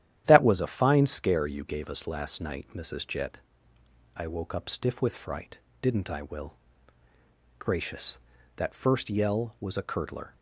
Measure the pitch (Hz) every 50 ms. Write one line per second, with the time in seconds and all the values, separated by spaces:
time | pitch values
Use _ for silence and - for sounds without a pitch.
0 | _ _ _ _ _ - 156 147 147 120 101 87 85 - - - 127 131 147 143
1 | 139 135 - - - 98 90 80 73 76 73 73 71 - 76 76 76 76 73 -
2 | - 82 80 73 73 - - - 82 76 69 71 - - - 90 80 - - 71
3 | - - - 69 69 69 - - _ _ _ _ _ _ _ _ _ _ _ _
4 | _ _ _ - 85 80 80 82 82 - - 87 - - - - - 123 123 -
5 | - 120 - - - - 71 73 - _ - - _ _ _ _ - 127 120 104
6 | 87 - - 73 73 71 78 76 71 69 - _ _ _ _ _ _ - _ _
7 | _ _ _ _ _ _ _ _ _ _ _ _ - - 95 82 - - - -
8 | - - - - - _ - - - _ _ - 85 - - - - 131 131 120
9 | - - 104 104 104 104 101 110 120 113 - _ 101 95 - 98 - - - 90
10 | 76 67 73 71 67 64 _ _